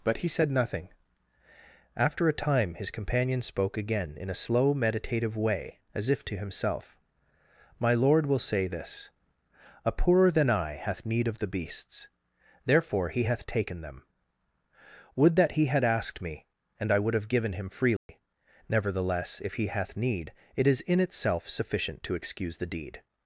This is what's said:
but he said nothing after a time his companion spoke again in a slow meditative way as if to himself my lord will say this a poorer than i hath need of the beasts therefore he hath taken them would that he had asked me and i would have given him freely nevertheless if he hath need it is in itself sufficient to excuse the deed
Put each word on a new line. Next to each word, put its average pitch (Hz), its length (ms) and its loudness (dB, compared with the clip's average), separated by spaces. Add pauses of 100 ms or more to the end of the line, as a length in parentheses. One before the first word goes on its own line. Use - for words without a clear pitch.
but - 140 0
he 175 100 -4
said 156 220 2
nothing 117 400 -2 (1040)
after 151 320 2
a 151 60 4
time 120 420 0
his - 160 -6
companion 127 500 0
spoke - 360 -2
again 101 400 -2
in 95 120 -6
a 90 60 -2
slow 127 380 2
meditative 113 640 -2
way 107 420 -2 (140)
as 104 160 -2
if 135 160 0
to 104 120 -6
himself 98 600 -4 (800)
my 117 160 2
lord 139 320 4
will 139 140 2
say 98 260 0
this - 460 -8 (760)
a 113 60 2
poorer 180 400 6
than 151 180 4
i 85 240 2
hath - 320 -6
need 113 220 0
of 110 100 -4
the - 80 -2
beasts - 640 -8 (580)
therefore 117 440 2
he 120 160 -2
hath 120 200 -2
taken 92 360 -4
them 69 260 -14 (1080)
would 165 200 6
that 170 160 4
he 156 160 2
had 131 160 2
asked 113 360 0
me 80 280 -10 (320)
and 107 120 0
i 101 60 6
would 107 160 2
have 107 140 -2
given 113 260 0
him 95 160 -6
freely - 500 0 (480)
nevertheless 92 720 0
if - 120 -4
he 107 140 -2
hath - 280 -4
need 101 380 -4 (220)
it 127 100 0
is 135 160 4
in 180 180 0
itself 107 480 -2
sufficient - 540 -4
to - 140 -4
excuse 85 420 -6
the 90 80 -4
deed 82 380 -10 (220)